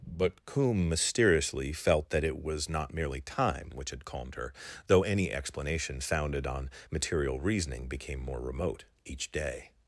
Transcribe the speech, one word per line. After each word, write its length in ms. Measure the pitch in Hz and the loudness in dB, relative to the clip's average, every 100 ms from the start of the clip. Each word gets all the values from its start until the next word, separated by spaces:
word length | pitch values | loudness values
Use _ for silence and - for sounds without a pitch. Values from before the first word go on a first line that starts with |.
But 400 | - 82 90 - | -10 0 0 0
Coombe 440 | - 139 131 104 85 | -6 0 4 4 4
mysteriously 840 | 80 - - 110 80 71 - 67 | 2 2 6 6 6 4 -2 -4
felt 360 | 78 - 78 - | 0 4 4 4
that 140 | 78 | 0
it 200 | 78 78 | 0 -2
was 260 | 78 78 76 | -4 -4 -2
not 240 | 78 73 | -4 -4
merely 280 | 82 76 67 | -4 -4 -4
time 500 | - - 123 69 - | -6 0 0 0 -8
which 160 | 62 69 | -8 -8
had 160 | 67 | -8
calmed 300 | - 67 64 | -8 -8 -8
her, 180 | 62 62 - - - - | -8 -8 -8 -16 -14 6
though 160 | 95 | 6
any 280 | 101 101 87 | 8 2 2
explanation 720 | 58 - - 71 80 - 64 | -2 -4 -4 -2 -2 -2 -6
founded 440 | - 78 73 71 | -2 0 0 0
on 240 | 67 67 67 - - | -2 -4 -6 -12 -6
material 480 | 80 - 82 69 65 | -4 0 0 0 0
reasoning 480 | 87 110 78 60 64 | 0 0 -2 -6 -6
became 320 | 64 - 67 | -8 -6 -6
more 220 | 64 64 | -6 -6
remote 440 | 64 64 85 52 - _ | -4 -2 -2 -4 -12 _
each 260 | - - - | -14 -8 -4
day. 400 | 78 73 64 - _ | -2 -4 -6 -14 _